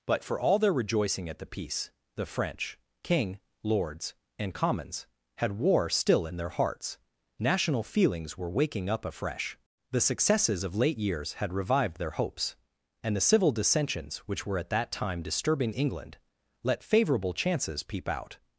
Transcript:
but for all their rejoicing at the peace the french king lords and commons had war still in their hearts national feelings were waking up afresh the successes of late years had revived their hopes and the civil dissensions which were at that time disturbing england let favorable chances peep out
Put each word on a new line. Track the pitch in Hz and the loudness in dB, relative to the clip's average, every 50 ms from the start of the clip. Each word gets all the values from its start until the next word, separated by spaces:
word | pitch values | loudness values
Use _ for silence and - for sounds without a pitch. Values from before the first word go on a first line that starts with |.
| _ | _
but | - 113 - - | 0 0 0 0
for | - 120 - | -4 -2 0
all | 117 139 190 214 | 4 4 4 4
their | 208 202 170 | 4 2 2
rejoicing | 135 113 98 117 107 104 98 - - 90 82 | 2 0 2 2 2 2 2 0 -2 -4 -6
at | 78 - | -6 -8
the | 87 | -10
peace | - - - 82 69 - - - - _ _ _ _ _ | -10 -8 -8 -6 -6 -6 -8 -8 -8 _ _ _ _ _
the | - 95 | -8 -8
french | - - - 107 82 - - - - - _ _ _ _ _ - | -4 -2 -2 -2 -2 -4 -8 -8 -10 -10 _ _ _ _ _ -2
king | - 175 160 113 92 95 - _ _ _ _ - | 0 0 0 2 -2 -4 -10 _ _ _ _ 0
lords | 107 110 101 87 78 76 80 - - - _ _ _ _ | 2 2 2 2 -2 -4 -10 -10 -12 -12 _ _ _ _
and | - 107 95 - | -4 -4 -4 -2
commons | - 165 175 135 87 71 - - - - _ _ _ _ _ _ | 0 0 0 0 -2 -4 -8 -10 -12 -12 _ _ _ _ _ _
had | - 120 110 101 104 | -2 -2 -2 0 0
war | 127 185 185 123 85 85 | 2 4 4 4 2 2
still | - - - - 180 110 82 | 0 0 4 4 4 4 2
in | 80 87 | -2 -4
their | 87 85 87 | -4 -6 -4
hearts | - - 127 87 - - - - - _ _ _ _ _ _ _ _ | 0 0 0 0 0 -6 -10 -12 -12 _ _ _ _ _ _ _ _
national | - 107 127 175 185 - - 143 117 107 | -2 0 0 2 2 2 2 2 0 0
feelings | - - 208 202 131 90 82 80 76 - | 0 2 4 4 4 4 0 -6 -8 -6
were | - 90 87 | -4 -4 -2
waking | 92 113 151 151 - 101 90 92 | 2 0 0 2 0 -4 -2 0
up | 110 113 - | -2 -2 -2
afresh | 90 - - 104 85 69 - - - - _ _ _ _ _ _ _ | -6 -6 -4 -4 -4 -4 -4 -6 -8 -8 _ _ _ _ _ _ _
the | 127 127 | 0 2
successes | - - 131 - - - 208 214 - - 104 87 95 | 2 2 2 2 4 2 4 4 4 0 0 0 -2
of | 90 90 | -2 0
late | 104 123 156 143 | 2 2 2 2
years | 113 104 101 87 76 73 - - | 0 0 0 0 -2 -4 -8 -4
had | - 107 90 | -4 -4 -2
revived | 90 95 95 98 127 139 123 92 82 - | -2 -2 2 2 2 2 2 0 -2 -4
their | 87 80 | -4 -4
hopes | - - - - - - - - - _ _ _ _ _ _ _ _ _ - | 0 -2 -2 -2 -2 -4 -6 -6 -6 _ _ _ _ _ _ _ _ _ -2
and | 110 104 | 0 0
the | 98 - - | 2 4 4
civil | 214 226 190 156 | 4 6 6 4
dissensions | 117 107 101 - - 156 147 - - 85 71 - - - | 2 2 0 2 2 2 2 0 -2 -6 -6 -8 -12 -12
which | - - 98 - - | -6 -6 -6 -4 -2
were | 107 98 90 | -2 -2 -2
at | 82 - | -2 -2
that | 107 110 117 - | -2 -2 -2 -2
time | - - 110 98 90 85 | -4 -4 -4 -2 -2 -4
disturbing | 82 92 - - - 156 156 135 127 113 101 | -4 -4 -4 -2 0 0 2 2 0 -2 0
england | 117 147 135 90 78 - - - - _ _ _ _ _ _ _ _ - | 0 0 0 0 -4 -8 -12 -16 -20 _ _ _ _ _ _ _ _ 0
let | 123 127 - | 0 0 0
favorable | - - - 220 226 165 135 110 95 92 87 | 0 4 4 4 6 4 2 2 2 -2 -2
chances | - - 180 180 147 - - 76 71 - | 0 0 0 0 0 -2 -4 -4 -6 -6
peep | - - 92 - - | -6 -6 -4 -2 -2
out | 82 64 52 - - - _ _ _ | -4 -4 -6 -12 -16 -20 _ _ _